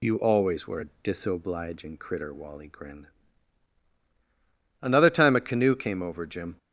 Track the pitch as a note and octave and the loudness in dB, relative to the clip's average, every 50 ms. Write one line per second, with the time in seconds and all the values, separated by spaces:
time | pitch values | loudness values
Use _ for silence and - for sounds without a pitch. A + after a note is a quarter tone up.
0 | A2+ A2+ A2 G#2+ - A2+ G#2+ G#2 G2 F#2 E2+ D#2+ - - F#2+ D#2+ D2+ D2 _ _ | 0 0 0 2 2 4 4 4 4 2 -2 -4 -6 -8 -8 -8 -8 -12 _ _
1 | _ G#2+ F2+ - - G#2 F#2 E2+ E2+ F#2+ F2 E2+ E2+ E2+ E2 - - D#2 D#2+ D2+ | _ -4 -4 -4 -4 -4 -4 -4 -4 -6 -6 -6 -6 -10 -10 -12 -12 -14 -14 -14
2 | - - F2+ D#2 D2+ D2 C#2+ D2 D2+ D2 D2 D2 D2+ D#2 - - D2 C#2+ D2 D2 | -10 -8 -8 -8 -8 -10 -12 -12 -14 -14 -14 -16 -18 -20 -18 -18 -18 -16 -16 -18
3 | D2 _ _ _ _ _ _ _ _ _ _ _ _ _ _ _ _ _ _ _ | -20 _ _ _ _ _ _ _ _ _ _ _ _ _ _ _ _ _ _ _
4 | _ _ _ _ _ _ _ _ _ _ _ _ _ _ _ _ - B2+ B2+ C#3+ | _ _ _ _ _ _ _ _ _ _ _ _ _ _ _ _ -2 2 6 6
5 | D#3+ E3+ E3+ - D#3 C#3+ C3 B2 - - B2+ A#2+ B2 C3+ C3 C3 - G#2+ G2 F2+ | 6 6 6 6 6 6 6 4 2 0 0 2 4 4 2 2 -2 -6 -4 -4
6 | F2+ F2 E2 E2+ E2+ D#2 - F2+ E2+ E2+ E2 _ _ _ | -6 -6 -6 -8 -10 -8 -8 -10 -10 -10 -12 _ _ _